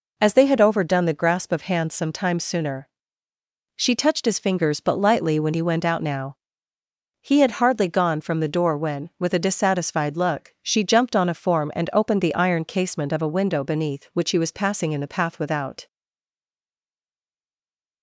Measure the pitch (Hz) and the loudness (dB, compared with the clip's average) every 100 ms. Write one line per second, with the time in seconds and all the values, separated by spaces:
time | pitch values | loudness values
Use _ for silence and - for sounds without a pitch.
0 | _ _ 214 254 277 262 208 214 165 180 | _ _ 4 6 6 6 4 4 0 2
1 | 170 151 170 180 - 160 - 175 160 - | 0 0 0 0 -2 -4 -2 -2 -2 -4
2 | 190 - 185 175 - 170 151 131 135 _ | -6 -2 -2 -2 -2 -4 -4 -6 -12 _
3 | _ _ _ _ _ _ _ - - 240 | _ _ _ _ _ _ _ -4 -2 2
4 | 302 - 233 196 196 185 156 151 - - | 0 2 -2 -2 -2 0 0 0 -2 2
5 | 202 233 160 156 156 160 170 165 170 165 | 2 2 2 0 0 -2 0 0 0 -2
6 | 156 135 135 - _ _ _ _ _ _ | -2 -4 -8 -14 _ _ _ _ _ _
7 | _ _ - 285 262 - 240 233 185 190 | _ _ 2 4 4 4 0 2 0 2
8 | 175 151 - 160 156 175 175 147 156 143 | 0 0 -2 -2 0 0 0 0 -2 -4
9 | 156 _ 180 180 190 - 196 185 160 160 | -10 _ -2 0 0 0 0 0 -2 -2
10 | 147 156 180 156 - _ - 220 190 226 | -2 0 -2 -2 -8 _ -2 -2 2 2
11 | 247 202 180 165 - 165 147 - 170 208 | 2 0 0 -2 0 0 -2 -4 0 0
12 | 220 208 175 - 180 170 160 190 185 - | 0 0 0 0 0 0 -2 -4 -4 -4
13 | 143 156 156 170 196 156 139 156 156 139 | -4 -2 -2 -2 0 -2 -2 -2 -2 -6
14 | - - 175 170 165 - 202 208 165 147 | -6 -4 0 0 -2 -2 -4 -2 -4 -4
15 | 143 - 170 - 151 151 135 - - _ | -6 -4 -4 -4 -4 -4 -6 -12 -20 _
16 | _ _ _ _ _ _ _ _ _ _ | _ _ _ _ _ _ _ _ _ _
17 | _ _ _ _ _ _ _ _ _ _ | _ _ _ _ _ _ _ _ _ _